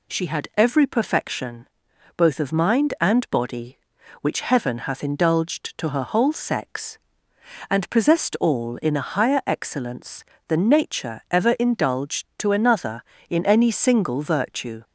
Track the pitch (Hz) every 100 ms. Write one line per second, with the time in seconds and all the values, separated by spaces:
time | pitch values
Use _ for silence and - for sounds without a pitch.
0 | _ - 165 151 - - 240 302 285 247
1 | - 156 - - 127 120 - _ _ _
2 | - - 165 147 135 160 170 254 294 -
3 | 170 233 - 127 123 120 120 - _ _
4 | - - 147 - - - 139 117 127 131
5 | 143 143 170 165 165 - - - 160 139
6 | 123 220 269 311 - 120 - - - -
7 | _ _ _ _ - - - 196 - 233
8 | 220 320 - - 170 127 117 120 156 147
9 | 131 196 240 285 - 165 - 143 123 123
10 | - - - _ - 160 208 302 - -
11 | 123 110 _ 180 220 - 240 233 143 127
12 | 143 - - - 208 202 240 220 117 117
13 | _ - _ 170 - 214 240 - - 240
14 | 165 127 151 156 127 - 120 113 110